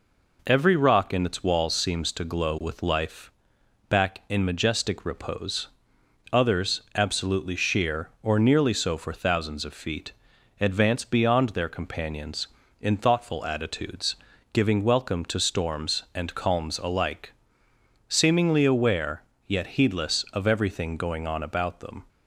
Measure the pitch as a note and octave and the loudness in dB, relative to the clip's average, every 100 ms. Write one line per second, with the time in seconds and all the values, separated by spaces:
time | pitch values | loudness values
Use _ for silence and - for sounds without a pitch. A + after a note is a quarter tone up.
0 | _ _ _ _ - C3 F3 E3+ C#3 G#2+ | _ _ _ _ 2 4 4 4 6 4
1 | - F#2 F2 - F#2 E2+ E2 - - E2+ | 2 -2 -2 -2 2 2 2 -2 -2 -2
2 | D#2+ - E2 E2+ D#2+ D#2 E2 - F2 D#2 | -4 -6 -4 -2 -2 -2 -6 -4 0 0
3 | D#2+ - - _ _ _ _ _ _ G2+ | -2 -8 -20 _ _ _ _ _ _ 2
4 | F#2+ - _ G2+ F#2 F2 A2+ A2+ - F#2 | 2 -4 _ -2 0 2 0 0 -4 -4
5 | E2+ - - - - - - _ _ _ | -6 -8 -8 -8 -8 -8 -10 _ _ _
6 | _ _ - A#2+ A#2+ F2+ F#2 - _ - | _ _ 0 2 2 2 0 -6 _ -2
7 | G#2 - F#2+ F#2+ F2 E2+ - G#2+ D#2+ D#2 | 0 0 -2 -2 -2 -4 0 0 0 -4
8 | - _ A2 G#2+ A2+ D3 C#3 G#2 F#2 D#2+ | -8 _ 0 4 6 6 4 0 -2 -4
9 | - - F#2 E2+ D#2 D2+ D2 - - D2+ | -6 -4 0 0 -2 -8 -10 -8 -8 -8
10 | - - _ _ _ _ G2+ F#2+ G#2+ B2 | -10 -20 _ _ _ _ 0 4 2 2
11 | - A#2+ A2+ A#2+ B2+ F#2+ E2 - E2 - | 0 2 4 4 2 -2 -4 -6 -8 -6
12 | D#2+ D2+ D2+ D2+ - _ _ _ G#2 G2+ | -6 -8 -10 -10 -10 _ _ _ -2 2
13 | B2 A#2+ - D#2+ D#2+ D2+ D#2 - E2 - | 2 2 -2 -6 -4 -6 -6 -8 -10 -6
14 | - - - - _ - G#2 G#2 G#2+ B2+ | -6 -6 -16 -20 _ 0 2 2 2 0
15 | - F2+ E2 F#2+ - - E2 D2+ D#2 - | 0 -6 -4 -2 -2 -2 -2 -4 -4 -4
16 | - - F2 - G2 F2 D#2+ - F2+ F#2 | -6 -8 -6 -4 -2 -2 -4 -6 -4 -2
17 | E2 D2+ - _ _ _ _ _ _ _ | -2 -4 -18 _ _ _ _ _ _ _
18 | _ - D#3+ E3+ E3+ D#3 C#3 B2+ A#2+ F2+ | _ 2 4 4 4 4 4 4 4 2
19 | D2 D2+ _ _ - F#2+ E2+ - C3 F#2 | -2 -8 _ _ -4 -4 -2 2 2 2
20 | D#2 - - G#2 G2+ A2 G2+ - E2 E2 | -2 -4 -4 -2 0 2 0 -2 -6 -4
21 | F2 D#2+ D#2+ D#2 D#2 F2+ F2 - - - | -4 -4 -4 -4 -4 -4 -4 -6 -16 -16
22 | - _ | -20 _